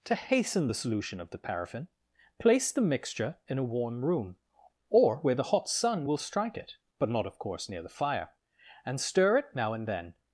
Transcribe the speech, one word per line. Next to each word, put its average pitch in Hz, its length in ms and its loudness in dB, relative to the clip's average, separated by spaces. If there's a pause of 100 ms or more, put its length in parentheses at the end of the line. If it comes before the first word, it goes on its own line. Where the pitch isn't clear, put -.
To 226 100 0
hasten 202 540 0
the 110 80 0
solution 107 440 -4
of 87 120 -10
the - 80 -10
paraffin, 101 500 -6 (500)
place 247 320 4
the 277 100 -2
mixture 139 560 0 (120)
in 135 100 -2
a 131 60 0
warm 120 400 -2
room, 120 320 -2 (520)
or 240 280 6
where 160 180 4
the - 160 0
hot 196 180 2
sun 202 380 0
will 147 140 0
strike 226 400 -4
it - 200 -12 (220)
(but 120 100 0
not, 110 180 0
of - 120 -12
course, 92 300 -6
near 90 140 -8
the 87 60 -12
fire) 135 420 -4 (540)
and 131 160 -6
stir 196 360 4
it - 180 -2
now 113 180 0
and 113 140 -4
then. 87 280 -4 (200)